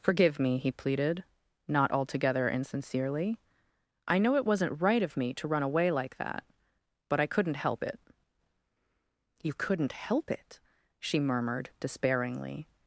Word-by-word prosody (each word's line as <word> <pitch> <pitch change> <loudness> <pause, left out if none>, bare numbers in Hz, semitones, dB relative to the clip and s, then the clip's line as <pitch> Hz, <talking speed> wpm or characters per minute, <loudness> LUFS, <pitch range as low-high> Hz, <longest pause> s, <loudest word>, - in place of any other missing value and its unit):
"Forgive 175 -6 +5
me," 130 -1 +3
he 130 0 0
pleaded, 140 +7 -1 0.4
not 140 -2 +4
altogether 135 -1 +1
insincerely; 140 - -2 0.7
"I 175 - +4
know 235 +8 +5
it 275 -3 +3
wasn't 180 -8 +1
right 205 +4 +5
of 160 -5 -3
me 125 -2 -1
to 155 - -5
run 150 -2 +1
away 165 +6 +3
like 130 -4 -2
that, - - -5 0.6
but 145 - +1
I 150 - +4
couldn't 175 -2 +1
help 145 - -2
it." - - -6 1.4
"You 155 -3 -2
couldn't 155 -5 0
help 270 +9 -2
it!" - - -7 0.4
she 160 - 0
murmured 125 -3 -1
despairingly. 125 - -2
145 Hz, 145 wpm, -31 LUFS, 130-175 Hz, 1.4 s, Forgive